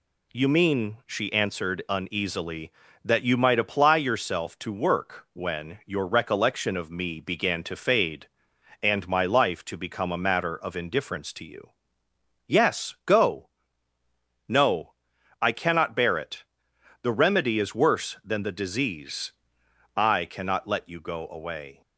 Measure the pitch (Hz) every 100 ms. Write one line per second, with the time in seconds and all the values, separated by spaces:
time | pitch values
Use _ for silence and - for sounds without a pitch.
0 | _ _ _ 117 135 156 175 135 107 107
1 | - - 104 107 104 - 95 92 - 98
2 | 92 107 98 95 85 80 80 _ - _
3 | - 113 123 123 127 120 113 143 147 160
4 | 135 110 - 92 82 - - 101 165 104
5 | - - _ 87 87 78 78 92 - 98
6 | 92 117 - 101 117 - - 92 80 85
7 | 90 80 - 107 95 85 - 92 - 123
8 | 85 78 - _ _ _ _ - 104 104
9 | 90 92 92 120 110 85 - 82 87 -
10 | 92 87 95 90 87 82 98 90 85 127
11 | - 80 76 - 80 - - _ _ _
12 | _ _ _ _ - 160 226 - - -
13 | - 208 147 76 _ _ _ _ _ _
14 | _ _ _ _ - 127 139 87 - _
15 | _ _ _ _ 117 117 170 170 156 117
16 | 120 82 - - _ _ _ _ _ _
17 | 123 110 170 202 127 110 101 110 156 110
18 | - - 90 107 101 90 95 104 135 78
19 | 67 - - _ _ _ _ _ _ -
20 | 107 98 87 - 92 95 101 101 - 85
21 | 80 82 80 82 82 80 71 67 _